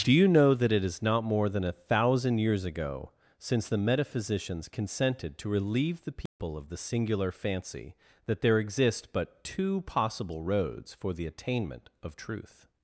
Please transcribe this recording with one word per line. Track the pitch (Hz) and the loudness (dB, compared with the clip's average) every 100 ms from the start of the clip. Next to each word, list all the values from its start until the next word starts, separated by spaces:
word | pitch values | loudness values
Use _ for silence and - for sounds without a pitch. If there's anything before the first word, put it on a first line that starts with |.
Do | 131 | 6
you | 147 190 | 6 8
know | 165 139 | 8 6
that | 131 120 | 6 4
it | 107 | 4
is | 92 - | 2 -2
not | 110 113 | 0 0
more | 113 107 104 | 0 0 2
than | 101 | 0
a | 90 | -2
thousand | - _ 110 120 131 127 113 | -4 _ 2 4 2 2 2
years | 110 104 | 2 0
ago | 92 80 76 67 - _ _ _ | -2 -4 -6 -6 -10 _ _ _
since | - 120 - | -2 -2 0
the | 107 | 0
metaphysicians | 104 135 143 123 101 104 - 85 82 | 2 0 0 -4 -2 -4 -2 -8 -6
consented | - 101 - 131 127 78 71 | -6 -6 0 0 0 -8 -8
to | 104 | -2
relieve | 104 98 117 156 170 - | 0 2 0 0 -4 -8
the | |
people | - - _ 87 76 | -10 -14 _ -6 -6
of | 73 | -8
the | 87 | -10
singular | - 120 110 104 95 | -4 -2 0 0 -2
fancy | - 104 92 - 69 62 - _ _ - | -2 -4 -4 -6 -12 -14 -18 _ _ -4
that | 107 | 0
there | 120 110 | 4 4
exist | 107 101 123 - - | 2 2 2 0 -6
but | 98 82 _ | -4 -4 _
two | - - 190 196 | -10 -4 -2 -2
possible | 180 - 110 - 95 80 | -2 -2 -2 -4 -6 -6
roads | 82 101 80 57 - | 0 0 0 -4 -14
for | - 101 | -8 -6
the | 85 82 | -4 -6
attainment | - - 123 90 60 - _ | -6 -4 -2 -4 -8 -18 _
of | 82 - | -14 -12
Truth! | - 107 - - _ _ | -10 -10 -12 -20 _ _